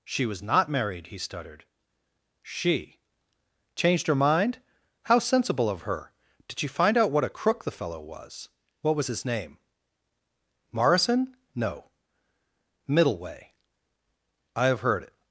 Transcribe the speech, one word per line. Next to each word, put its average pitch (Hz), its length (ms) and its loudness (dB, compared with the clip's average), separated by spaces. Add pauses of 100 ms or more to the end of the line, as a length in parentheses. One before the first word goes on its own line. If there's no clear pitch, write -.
"She - 220 -4
was 101 160 -6
not 151 300 0
married," 104 360 -4
he 98 120 -12
stuttered. 80 460 -12 (760)
"She" - 580 -2 (760)
"Changed 175 320 2
her 151 80 4
mind? 160 440 2 (440)
How 240 160 4
sensible 131 500 2
of 92 120 -4
her! 80 320 -6 (340)
Did - 120 -10
she 147 80 -4
find 196 280 2
out 208 160 2
what 143 140 2
a 120 40 -4
crook - 360 0
the - 80 -6
fellow 85 280 -8
was? - 500 -14 (320)
What 156 140 0
was 147 120 -2
his 117 180 -6
name 104 320 -4 (1120)
Morrison? 190 640 2 (200)
No 98 300 -4 (1000)
Middleway 92 680 0 (1000)
I 123 120 2
have 127 140 2
heard 110 200 0
it." - 120 -20 (180)